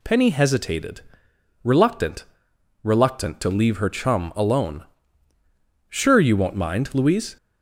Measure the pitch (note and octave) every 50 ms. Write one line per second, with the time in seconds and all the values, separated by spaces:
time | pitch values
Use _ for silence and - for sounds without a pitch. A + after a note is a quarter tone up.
0 | _ - A3 B3 B3+ A#3+ D#3 C3+ D3 C#3 C3+ A#2+ - - E2 D#2+ - F2+ F#2 -
1 | - - - _ _ _ _ _ _ _ _ _ - A#2 C3 D#3 G#3+ A#3+ - -
2 | - D#2+ D#2+ - - _ _ _ _ _ _ _ _ _ _ _ - G#2+ G#2+ A#2
3 | B2 B2+ - - - F2 E2 - - F#2 F#2 G2+ A2 A#2 G#2+ G2+ G#2 F#2+ - -
4 | - C3 B2 F#2+ E2+ E2 - G#2 G#2+ G#2 A#2+ C#3 A2 E2 D2 D2+ - _ _ _
5 | _ _ _ _ _ _ _ _ _ _ _ _ _ _ _ _ _ _ - -
6 | - C4+ C#4 A#3 D#3+ B2 G#2+ F#2+ F#2+ - - G2 F2 D#2+ F2 G#2+ C#3 - - C3+
7 | B2+ D3 F3 G#3+ - - - _ _ _ _ _